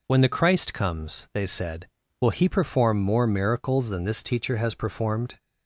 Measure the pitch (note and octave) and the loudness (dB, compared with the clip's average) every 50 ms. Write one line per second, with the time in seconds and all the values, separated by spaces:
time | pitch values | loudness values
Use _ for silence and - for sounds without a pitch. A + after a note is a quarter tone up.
0 | _ - C3 C3 C3 B2+ - - E3 F3 F#3+ F3+ - - - - G#2 F#2 E2+ D#2+ | _ 2 4 4 4 4 4 2 2 4 4 2 0 -4 -4 -2 -2 -2 -2 -4
1 | D#2 D#2 - - - _ _ G#2 G2+ F#2 - - F#2 E2 D#2+ E2 - _ _ _ | -6 -8 -10 -12 -14 _ _ -2 0 0 0 0 -2 -4 -6 -10 -12 _ _ _
2 | _ _ _ _ B2+ A#2 - - F3 F#3 - G3 E3 - - C#3 A#2+ A2+ G#2+ G#2 | _ _ _ _ 0 0 2 2 2 2 2 0 -2 0 0 2 2 2 2 2
3 | G2 F#2+ G#2+ A#2 B2 A2+ G2+ F#2+ G2 G#2 A#2+ B2 - C3 C3 C3+ B2 A2+ G2 F2 | 0 2 2 2 2 2 0 0 2 0 0 0 -2 -2 0 0 0 -2 -4 -2
4 | F2 G2+ A2 - - - B2 A#2 - - B2+ G#2+ A#2 A2+ G#2+ - - G#2 - - | -2 -2 -2 -2 -2 -2 -2 -2 -2 -2 -2 -2 -2 -2 -2 -2 -4 -6 -4 -2
5 | A2+ G#2+ G#2+ A2+ A#2+ B2 - _ _ _ _ _ _ | -2 -2 0 -2 -4 -6 -8 _ _ _ _ _ _